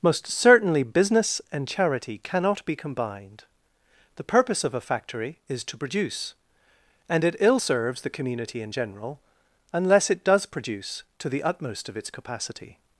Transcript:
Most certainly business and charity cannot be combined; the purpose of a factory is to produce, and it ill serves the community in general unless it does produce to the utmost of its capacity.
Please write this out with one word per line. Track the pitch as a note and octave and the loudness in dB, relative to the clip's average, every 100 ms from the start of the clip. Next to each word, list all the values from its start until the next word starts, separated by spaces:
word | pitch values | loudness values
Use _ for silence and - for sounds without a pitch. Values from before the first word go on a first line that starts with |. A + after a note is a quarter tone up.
Most | E3+ - | 2 0
certainly | - - A#3+ A#3+ G3+ D3+ | -4 4 8 8 8 0
business | B2 E3 G3+ A3 G#3+ - - | 2 2 4 4 2 -6 -6
and | D3+ C3+ | -8 -6
charity | - F3+ B2+ - G#2+ | 0 0 0 -4 -12
cannot | - F3+ F#3+ G3+ | -4 0 0 -2
be | - | -4
combined; | D3+ D3+ B2 A2+ G2+ G2 G#2+ _ _ _ _ _ _ _ | -6 -6 -6 -6 -6 -16 -20 _ _ _ _ _ _ _
the | - | -16
purpose | - A#3 B3 G3+ | 4 4 4 -2
of | C#3+ | -2
a | A#2+ | -4
factory | - A#2+ - A#2 A#2+ D#3+ - | -4 -6 -4 -8 -8 -10 -10
is | B2+ | -8
to | - - | -8 -10
produce, | C#3 G3 D#3+ - - - _ _ _ _ _ _ - | -4 -2 -4 -6 -12 -14 _ _ _ _ _ _ -4
and | E3 | 0
it | E3+ E3+ | 0 4
ill | G3+ B3+ | 4 4
serves | - B2+ A#2 B2+ | 0 0 0 -4
the | C#3+ | -8
community | - C3 A#2+ A2+ A#2+ | -6 -6 -4 -6 -8
in | G#2+ | -8
general | C3 A2+ G2 A2+ D3 _ _ _ _ _ | -6 -6 -6 -12 -14 _ _ _ _ _
unless | E3+ F#3 G3 - | -2 4 4 4
it | F#3 | 0
does | - G3 | 4 4
produce | - D3+ A2 G2+ - - - _ | 2 -8 -6 -8 -8 -14 -16 _
to | D3 | -6
the | C3+ | -2
utmost | D#3 F3+ C#3 G2+ - | -2 -4 -8 -8 -10
of | G#2 | -10
its | - | -10
capacity. | - - A#2 - - A2+ - _ | -14 -12 -10 -10 -12 -16 -20 _